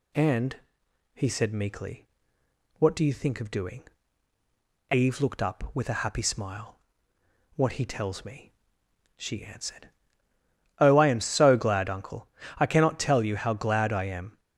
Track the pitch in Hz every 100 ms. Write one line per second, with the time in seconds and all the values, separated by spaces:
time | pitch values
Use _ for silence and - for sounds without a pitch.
0 | _ - 156 117 131 - _ _ _ _
1 | _ - 131 - 110 107 101 - 98 -
2 | _ _ _ _ _ _ _ _ 156 156
3 | 151 - 143 117 107 104 90 131 - _
4 | _ _ _ _ _ _ _ _ _ 131
5 | 127 123 139 - 98 - - 135 - 110
6 | 107 120 107 - 95 101 110 _ _ _
7 | _ _ _ _ _ - 131 - 120 -
8 | 101 95 101 - - _ _ _ _ _
9 | _ _ - 104 85 101 - - - _
10 | _ _ _ _ _ _ _ - 143 143
11 | 151 120 - - 147 123 113 98 95 95
12 | - 104 - _ - - 143 160 160 151
13 | - 135 107 104 117 107 113 107 110 104
14 | 95 92 98 _ _